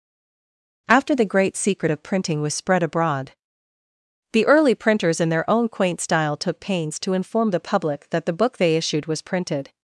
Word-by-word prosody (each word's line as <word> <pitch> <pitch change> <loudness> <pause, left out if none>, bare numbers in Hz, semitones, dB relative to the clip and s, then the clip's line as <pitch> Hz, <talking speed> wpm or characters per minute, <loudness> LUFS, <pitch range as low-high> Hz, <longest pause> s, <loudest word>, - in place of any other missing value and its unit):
After 275 +3 +5
the 230 -5 +3
great 195 -1 +1
secret 185 -5 0
of 150 -1 -3
printing 185 -6 -2
was 150 0 -2
spread 185 +2 +1
abroad, 160 -4 -1 1.0
the 220 -1 +4
early 275 -4 +6
printers, 205 -8 +1
in 170 - +2
their 165 0 -1
own 225 +2 +2
quaint 185 -6 -2
style, 155 -4 0
took 170 +2 -5
pains 165 -6 -4
to 190 - -2
inform 215 +4 -1
the 175 -3 -1
public 160 -8 -3
that 165 -2 -3
the 180 - -1
book 225 +8 0
they 170 -4 +3
issued 160 -2 -1
was 155 -2 -4
printed. 170 -7 -5
175 Hz, 180 wpm, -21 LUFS, 160-205 Hz, 1.0 s, early